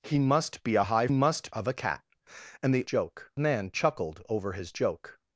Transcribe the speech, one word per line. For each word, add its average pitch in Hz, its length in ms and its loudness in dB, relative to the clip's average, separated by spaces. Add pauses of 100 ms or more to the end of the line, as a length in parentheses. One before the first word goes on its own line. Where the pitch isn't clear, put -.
"He 151 140 0
must 143 460 2
be 117 120 0
a 101 80 6
high 113 240 2
must 139 460 0
of 107 160 -6
a 131 60 -2
cat," 85 320 -4 (580)
and 135 100 4
the 127 140 2
joke - 540 -2
man 123 320 0
chuckled 90 560 -2
over 101 240 -2
his 87 220 -8
joke. - 440 -2 (180)